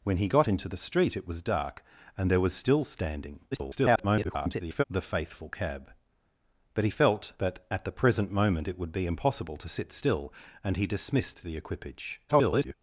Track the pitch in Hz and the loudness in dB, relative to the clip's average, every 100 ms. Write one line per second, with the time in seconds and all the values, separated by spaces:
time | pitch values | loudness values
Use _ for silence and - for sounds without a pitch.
0 | 101 92 98 131 147 92 87 90 - 175 | 2 2 4 4 6 2 0 -6 -2 2
1 | 180 101 90 85 98 92 71 - _ - | 2 0 -6 -4 0 0 -2 -8 _ -20
2 | - - 92 90 92 - - 147 139 - | -18 -2 4 4 4 2 2 2 2 -6
3 | 82 76 73 73 _ - 69 - 123 117 | -6 -6 -10 -14 _ -6 -6 0 4 4
4 | 98 104 - 71 76 98 85 - 139 95 | 4 0 0 -4 -4 -4 -6 -4 -2 -2
5 | - 87 80 - 78 - 85 71 65 - | -2 -6 -6 -10 -14 -6 -6 -6 -12 -20
6 | _ _ _ _ _ _ _ - 104 - | _ _ _ _ _ _ _ 0 0 4
7 | 143 104 - - 92 - _ 95 - - | 4 4 -6 -2 -4 -4 _ -6 -6 2
8 | 127 110 98 98 104 82 78 87 85 95 | 4 4 0 2 2 2 -2 -6 -6 -2
9 | 87 87 139 - 85 76 85 - - - | -2 0 -2 -2 -8 -10 -8 -6 -6 -2
10 | 143 87 71 - - - 101 90 98 101 | 0 0 -4 -14 -20 -6 -2 0 0 -2
11 | - 131 - - 87 80 - - - - | 0 -2 -2 -8 -8 -8 -8 -10 -10 -12
12 | - - _ 143 120 107 - - | -12 -14 _ 4 4 2 -2 -8